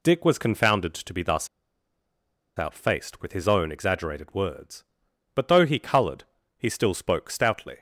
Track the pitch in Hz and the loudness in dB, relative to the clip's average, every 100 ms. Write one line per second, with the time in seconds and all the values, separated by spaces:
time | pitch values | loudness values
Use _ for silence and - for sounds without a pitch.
0 | 165 170 170 139 117 104 110 104 85 - | 2 4 2 2 -2 2 4 2 0 -8
1 | - 92 82 80 - _ _ _ _ _ | -10 -6 -2 -2 -4 _ _ _ _ _
2 | _ _ _ _ _ - 78 - - 90 | _ _ _ _ _ -8 -8 -4 -2 -2
3 | - - - 95 87 101 80 76 95 90 | -6 -14 -10 -2 2 2 0 -4 -4 -2
4 | 82 73 78 98 95 71 - - _ _ | -4 -8 -8 -4 -4 -6 -18 -20 _ _
5 | _ _ _ - 131 180 160 143 - 139 | _ _ _ -6 4 4 4 0 2 2
6 | 95 67 _ _ _ _ 117 - 110 87 | 2 -4 _ _ _ _ -6 0 -2 -2
7 | - 85 - - 120 104 - 64 | -2 -2 -4 -2 0 0 -10 -18